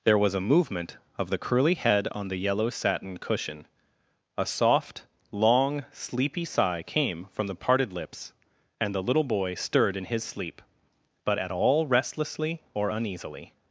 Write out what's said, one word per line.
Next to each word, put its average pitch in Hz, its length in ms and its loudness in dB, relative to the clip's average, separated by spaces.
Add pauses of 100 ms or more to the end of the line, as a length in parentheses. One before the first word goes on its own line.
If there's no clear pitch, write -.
There 107 140 6
was 101 160 4
a 95 80 0
movement 104 560 0 (220)
of 92 100 -2
the 95 80 2
curly 135 380 2
head 104 360 2
on 101 180 -4
the 92 80 -2
yellow 98 340 0
satin 95 460 -2
cushion. 76 500 -4 (680)
A 95 120 -2
soft, - 560 0 (280)
long, 131 600 2
sleepy 139 520 -4
sigh 92 380 0
came 98 480 -2
from - 160 -4
the 98 80 -4
parted 127 400 0
lips, - 400 -8 (460)
and 104 160 0
the 95 80 0
little 131 200 2
boy 98 300 -2
stirred 104 420 2
in 95 100 -4
his 113 180 -2
sleep, - 400 -8 (600)
but 104 140 0
at 92 140 -4
all 123 340 2
restlessly 151 800 -2 (100)
or 208 160 0
uneasily. 90 680 -6 (180)